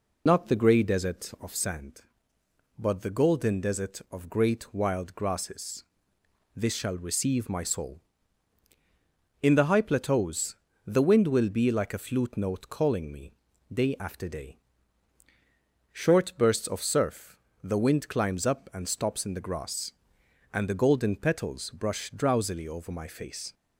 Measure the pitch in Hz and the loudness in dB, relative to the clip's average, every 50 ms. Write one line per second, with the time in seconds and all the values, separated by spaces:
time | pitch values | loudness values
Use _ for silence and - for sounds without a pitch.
0 | _ _ _ _ _ 156 170 175 - - 123 104 113 113 117 117 107 101 98 95 | _ _ _ _ _ 4 4 4 4 0 0 6 6 6 8 6 6 2 0 0
1 | 90 92 87 - - - - _ - 92 - - - 101 85 - 71 71 _ - | 0 -2 -4 -6 -10 -14 -14 _ -16 -10 -6 -4 -4 -4 -4 -8 -12 -16 _ -20
2 | _ _ _ _ _ _ _ _ _ _ _ _ _ _ _ - 110 107 101 92 | _ _ _ _ _ _ _ _ _ _ _ _ _ _ _ -2 -2 -2 -2 0
3 | - 101 98 131 139 170 170 143 - 113 101 95 90 101 98 95 98 95 - - | -4 -6 0 2 4 4 4 2 2 0 0 0 -2 -2 -2 -2 -4 -6 -8 -16
4 | - _ - 90 87 85 - 110 113 117 113 113 - - - 98 104 101 92 92 | -14 _ -12 -12 -12 -4 0 2 2 2 2 0 -6 -10 -4 -2 0 0 0 -2
5 | 92 - - - 104 98 90 87 - - - - - - - - _ _ _ _ | -6 -8 -8 -4 -2 -2 -2 -4 -6 -10 -12 -14 -12 -12 -12 -14 _ _ _ _
6 | _ _ _ _ _ _ _ _ _ _ _ 95 107 113 - - - 101 92 90 | _ _ _ _ _ _ _ _ _ _ _ -2 -2 -2 -2 -2 -4 -4 -4 -4
7 | 87 87 - - - 135 131 123 110 - 98 87 85 - - - 78 67 71 - | -6 -4 -4 -2 0 0 0 0 -2 -2 -4 -4 -2 -4 -4 -4 -6 -8 -10 -18
8 | _ _ _ _ _ _ _ _ _ _ _ _ _ _ _ _ _ _ _ _ | _ _ _ _ _ _ _ _ _ _ _ _ _ _ _ _ _ _ _ _
9 | _ _ _ _ _ _ _ _ - 143 147 147 143 147 190 214 220 - 147 127 | _ _ _ _ _ _ _ _ 4 6 6 6 6 4 4 2 2 2 -2 -2
10 | - - 139 127 95 82 80 - - - - _ _ _ _ _ _ - 104 127 | 0 0 0 0 0 -2 -4 -6 -8 -8 -10 _ _ _ _ _ _ 0 2 2
11 | 139 165 208 226 202 151 131 127 117 104 98 113 120 123 113 107 101 - - 98 | 6 6 6 6 6 4 4 2 2 2 2 2 2 2 2 0 -2 -2 -6 -10
12 | - - - 127 123 120 - 104 101 95 92 - - _ - - 156 147 123 90 | -8 -4 -2 -2 -2 -2 -2 -4 -2 -2 -4 -6 -10 _ -4 0 0 0 0 -2
13 | 80 73 71 69 67 65 _ _ _ _ _ _ _ _ 107 117 127 135 135 - | -4 -8 -12 -14 -16 -18 _ _ _ _ _ _ _ _ -2 0 0 0 0 -4
14 | 98 85 - _ 98 87 - 76 67 65 - _ _ _ _ _ _ _ _ _ | -8 -12 -8 _ -8 -8 -8 -10 -12 -14 -18 _ _ _ _ _ _ _ _ _
15 | _ _ _ _ _ _ _ _ _ _ _ _ _ _ _ _ _ _ _ - | _ _ _ _ _ _ _ _ _ _ _ _ _ _ _ _ _ _ _ -2
16 | - 165 170 185 180 - - - 120 113 107 - - - - - - - - 147 | 4 6 6 6 4 0 0 2 4 4 4 2 -4 -6 -6 -4 -4 0 2 2
17 | 110 80 - - - - - _ _ _ _ _ - 95 107 104 110 131 147 147 | 0 0 -4 -12 -20 -20 -20 _ _ _ _ _ -4 -2 0 2 4 4 2 2
18 | - _ - 123 107 98 95 90 - 123 139 - _ - - 95 90 - - _ | 0 _ -2 0 0 0 0 0 0 0 -2 -2 _ -14 -12 -10 -6 -6 -4 _
19 | 113 107 - - - 101 92 92 90 95 90 78 65 - - - - - _ _ | -4 -4 -4 -4 -6 -6 -6 -6 -6 -6 -6 -6 -6 -8 -8 -8 -8 -10 _ _
20 | _ _ _ _ _ _ _ _ _ _ - 104 104 95 101 92 123 135 147 127 | _ _ _ _ _ _ _ _ _ _ -4 -4 -2 -2 0 2 4 4 4 4
21 | 120 104 98 - - 156 165 - - 87 65 67 - - - 95 107 104 101 - | 2 -2 -2 0 0 -2 -2 0 -4 -8 -6 -8 -12 -14 -10 -4 -4 -4 -4 -4
22 | - - - 104 139 139 127 117 104 98 90 82 80 80 78 85 85 - 87 82 | -8 -12 -6 -2 0 2 2 2 0 -2 -4 -6 -6 -8 -10 -10 -8 -8 -8 -8
23 | 80 - - - - - - - - - _ _ _ _ _ | -10 -12 -12 -12 -14 -12 -12 -12 -14 -14 _ _ _ _ _